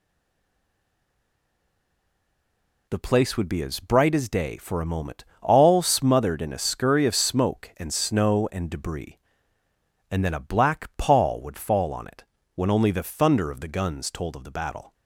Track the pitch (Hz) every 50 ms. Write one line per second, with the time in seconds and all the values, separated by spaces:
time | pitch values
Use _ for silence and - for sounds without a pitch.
0 | _ _ _ _ _ _ _ _ _ _ _ _ _ _ _ _ _ _ _ _
1 | _ _ _ _ _ _ _ _ _ _ _ _ _ _ _ _ _ _ _ _
2 | _ _ _ _ _ _ _ _ _ _ _ _ _ _ _ _ _ _ - 95
3 | - - 127 123 131 - - - 104 82 98 85 73 67 - - - - 117 127
4 | 143 160 156 151 131 110 - 95 80 67 57 - - - 98 85 82 82 85 80
5 | 76 69 - - - _ _ _ - - 110 131 147 170 180 180 170 - - -
6 | 135 131 131 131 113 92 82 73 80 76 65 - - - - - 127 131 139 147
7 | 147 123 - - - - - 127 127 92 - - - - _ - 90 78 - -
8 | - - 107 107 107 107 104 104 107 - - 95 87 80 82 73 - 87 80 71
9 | - - - _ _ _ _ _ _ _ _ _ _ _ _ _ _ _ _ _
10 | _ _ 95 95 95 90 80 71 69 _ 92 104 127 147 160 - - - _ -
11 | - - 143 127 95 67 60 60 64 73 71 - - - 110 98 90 78 67 62
12 | 57 50 - - _ _ _ _ _ _ _ - 90 98 104 107 110 107 90 92
13 | 85 - - - 147 156 151 110 85 73 69 64 - 82 76 95 95 90 76 69
14 | 64 - - - 90 82 73 71 65 71 67 82 80 78 - - - - _ _
15 | _